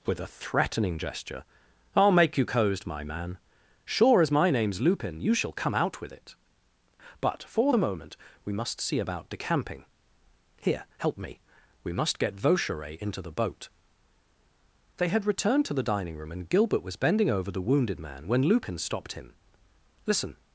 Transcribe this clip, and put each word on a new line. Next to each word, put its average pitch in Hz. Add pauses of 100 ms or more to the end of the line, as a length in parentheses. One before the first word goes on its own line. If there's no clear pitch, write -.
With 92
a 87
threatening 117
gesture, 76 (520)
"I'll 202
make 170
you 135
cosed, 107
my 76
man. 85 (480)
Sure 233
as 135
my 151
name's 107
Lupin, 104
you 190
shall 95
come -
out 165
with 73
it. - (880)
But, -
for 269
the 240
moment, 85 (280)
we 104
must 104
see 135
about 90
decamping. 101 (760)
Here, - (120)
help 156
me. 76 (420)
We 90
must 123
get 98
Vaucheray 85
into 101
the 85
boat..." 101 (1300)
They 180
had 196
returned 214
to -
the 117
dining 92
room 78
and 85
Gilbert 185
was 90
bending 190
over 98
the 92
wounded 117
man, 76
when 123
Lupin 156
stopped -
him: 64 (720)
"Listen." 101 (180)